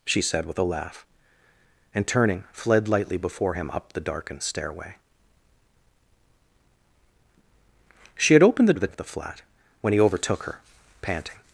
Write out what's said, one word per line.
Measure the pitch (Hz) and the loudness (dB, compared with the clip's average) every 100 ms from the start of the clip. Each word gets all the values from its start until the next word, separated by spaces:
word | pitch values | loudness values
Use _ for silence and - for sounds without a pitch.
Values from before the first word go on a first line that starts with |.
she | - 101 | -2 -2
said, | 90 80 | -2 -4
with | 80 82 | -4 -2
a | |
laugh; | 92 80 80 - _ _ _ _ _ _ _ _ _ | -2 -2 -8 -14 _ _ _ _ _ _ _ _ _
and | 104 101 | -6 -2
turning | 123 113 92 - | 0 0 -2 -10
fled | - 117 110 107 | -8 2 2 2
lightly | 104 98 92 | -2 -2 -4
before | 87 - 98 | -6 -4 -4
him | 87 78 | -4 -6
up | - - | -8 -8
the | - | -10
darkened | 80 80 - - | -8 -8 -10 -10
stairway. | - - 76 78 92 - _ _ _ _ _ _ _ _ _ _ _ _ _ _ _ _ _ _ _ _ _ _ _ _ _ _ _ _ _ - - | -8 -8 -10 -10 -16 -18 _ _ _ _ _ _ _ _ _ _ _ _ _ _ _ _ _ _ _ _ _ _ _ _ _ _ _ _ _ -20 -20
She | - - | -4 6
had | 156 | 8
opened | 196 247 226 | 8 6 4
the | |
to | 113 | 4
the | 95 | -2
of | - | -6
the | |
flat | 80 - 76 - _ _ _ _ | -12 -10 -12 -14 _ _ _ _
when | 107 | 0
he | 104 | 4
overtook | 107 92 - 98 | 4 4 -2 -4
her, | - - _ _ _ _ | -6 -14 _ _ _ _
panting. | - 85 - - _ | -8 -6 -8 -18 _